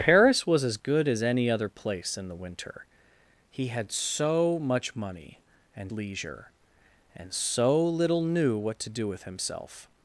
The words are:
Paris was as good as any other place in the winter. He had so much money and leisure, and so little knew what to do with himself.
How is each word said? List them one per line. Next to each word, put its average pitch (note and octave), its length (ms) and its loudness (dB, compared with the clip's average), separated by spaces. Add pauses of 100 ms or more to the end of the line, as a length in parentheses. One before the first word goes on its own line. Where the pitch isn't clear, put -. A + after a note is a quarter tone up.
Paris G#3+ 460 8
was D#3+ 160 4
as A2+ 140 0
good D3 300 0
as A2+ 140 0
any A#2+ 260 2
other A2 220 0
place - 480 -6
in F#2+ 100 -10
the F2 80 -10
winter. F2+ 520 -12 (640)
He C3 160 -6
had A#2 240 -6
so E3 680 0
much B2+ 360 -2
money F#2 420 -10 (400)
and G2+ 160 -10
leisure, G2 540 -8 (680)
and F2+ 160 -14
so C3 520 2
little E3 380 2
knew E3 360 2
what G#2+ 220 -4
to - 100 -10
do A2 160 -4
with F#2+ 160 -6
himself. - 640 -10 (180)